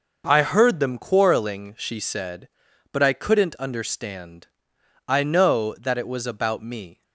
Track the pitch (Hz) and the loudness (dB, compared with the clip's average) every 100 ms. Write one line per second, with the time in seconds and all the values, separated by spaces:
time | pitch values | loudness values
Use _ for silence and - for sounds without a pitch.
0 | _ _ - 147 143 180 240 170 135 123 | _ _ 2 2 4 4 4 4 -2 -4
1 | - 190 196 139 104 98 101 - - 113 | 0 4 6 4 0 -6 -12 -12 -8 -8
2 | - 104 92 90 - _ _ _ _ 139 | -6 -6 -8 -10 -16 _ _ _ _ 2
3 | 139 131 - 214 180 - 135 117 110 - | 2 2 0 2 2 -2 -6 -6 -6 -8
4 | 107 95 87 85 _ _ _ _ _ _ | -8 -8 -12 -16 _ _ _ _ _ _
5 | - 139 143 170 185 123 107 - 127 123 | -2 -2 2 2 4 2 -2 -4 -4 -4
6 | 110 127 117 107 113 110 113 120 90 - | -4 -6 -6 -4 -4 -4 -6 -10 -10 -18
7 | _ | _